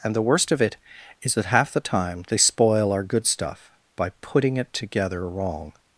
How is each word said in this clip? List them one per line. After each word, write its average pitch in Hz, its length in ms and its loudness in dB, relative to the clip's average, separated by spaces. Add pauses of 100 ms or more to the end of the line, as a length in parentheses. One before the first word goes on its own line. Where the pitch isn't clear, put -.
And 110 120 -2
the 110 60 2
worst 127 300 2
of 143 100 2
it 110 160 0 (440)
is - 140 -2
that 107 100 0
half 120 260 2
the - 80 -2
time 90 480 -4
they 113 100 -2
spoil 107 540 4
our 98 120 0
good 110 240 -2
stuff - 440 -4 (260)
by 92 140 -2 (100)
putting 131 360 0
it 127 160 -6
together 92 560 -4
wrong." 85 440 -6 (240)